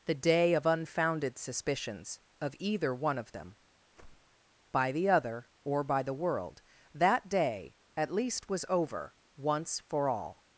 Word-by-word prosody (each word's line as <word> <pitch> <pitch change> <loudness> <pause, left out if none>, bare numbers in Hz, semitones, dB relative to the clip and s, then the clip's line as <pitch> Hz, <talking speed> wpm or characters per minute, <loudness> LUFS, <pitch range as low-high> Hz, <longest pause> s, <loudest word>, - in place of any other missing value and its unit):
The 165 - +1
day 165 +4 +5
of 155 - 0
unfounded 160 -4 +1
suspicions, 120 - -4 0.2
of 145 -1 -4
either 200 -7 0
one 140 0 -1
of 115 - -11
them, 90 +6 -13 1.2
by 130 -1 +3
the 165 +8 0
other 120 -10 +3 0.2
or 145 0 0
by 135 -1 +1
the 135 +1 -4
world, 150 - -3 0.3
that 190 - +4
day 190 -2 0 0.2
at 155 -1 0
least 220 +4 -2
was 190 -3 -2
over 170 -9 -1 0.2
once 150 +3 -1
for 145 -3 -1
all. 125 - -5
150 Hz, 150 wpm, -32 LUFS, 130-170 Hz, 1.2 s, day